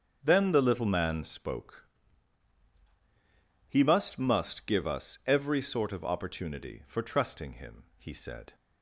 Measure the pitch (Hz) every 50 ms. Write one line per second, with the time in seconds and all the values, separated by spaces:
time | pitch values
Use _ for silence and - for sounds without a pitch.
0 | _ _ _ _ - 139 170 196 196 190 170 143 131 123 117 104 120 104 95 87
1 | 85 82 80 80 73 - - - _ - 65 58 - - - - _ _ _ _
2 | _ _ _ _ _ _ _ _ _ _ _ _ _ _ _ _ _ _ _ _
3 | _ _ _ _ _ _ _ _ _ _ _ _ _ _ - 135 139 139 170 202
4 | - - - - 131 131 113 92 82 - - - - - 107 95 76 - 73 69
5 | - - - - _ 131 139 143 143 143 147 139 123 - - 123 107 101 101 90
6 | - 69 90 - - 90 - - 92 80 73 67 - 64 53 - - _ - 113
7 | 113 - - 147 127 - - - 82 67 60 - - 58 57 58 - _ _ _
8 | - - 71 - - - 60 58 53 - - _ _ _ _ _